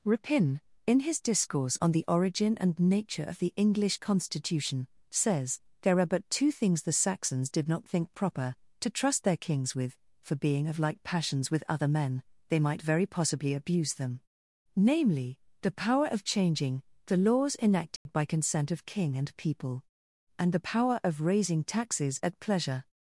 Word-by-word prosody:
Rapin, 215 - +2 0.3
in 250 +4 +6
his 320 +1 -1
discourse 145 - +1
on 170 - +4
the 160 0 +1
"Origin 190 +5 +2
and 180 -4 0
Nature 185 -2 +2
of 175 - -9
the 175 -1 -2
English 205 -1 +2
Constitution," 155 -8 -1 0.2
says: 140 - +1 0.2
"There 185 -2 +5
are 180 - +4
but 180 +1 -1
two 285 +3 +4
things 195 - +1
the 165 - -3
Saxons 140 -8 +1
did 160 -2 -1
not 165 +1 -1
think 170 -3 -2
proper 135 -10 -3 0.2
to 240 - -1
trust 275 +5 +1
their 195 -6 +3
kings 140 -6 -2
with; 130 0 -5 0.2
for 160 - -4
being 145 0 0
of 160 0 -4
like 155 0 -1
passions 150 -6 -1
with 155 -3 0
other 150 -1 0
men, 140 -3 0 0.3
they 165 - +3
might 150 0 +1
very 155 +4 +2
possibly 150 -6 -1
abuse 155 +1 0
them; 125 -2 -6 0.5
namely, 195 - +3 0.2
the 195 - -1
power 255 +9 +2
of 220 -7 -3
changing 150 -11 +1 0.2
the 190 -3 +1
laws 250 +8 +3
enacted 175 -8 +1
by 155 -1 0
consent 155 0 0
of 165 - -5
king 160 -10 -2
and 140 +1 -5
people; 135 -5 -5 0.5
and 180 0 +1
the 180 - -1
power 240 +1 +1
of 160 -4 -1
raising 175 -3 +2
taxes 150 - -1
at 175 +2 -2
pleasure. 150 -11 -2
165 Hz, 170 wpm, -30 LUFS, 145-200 Hz, 0.5 s, in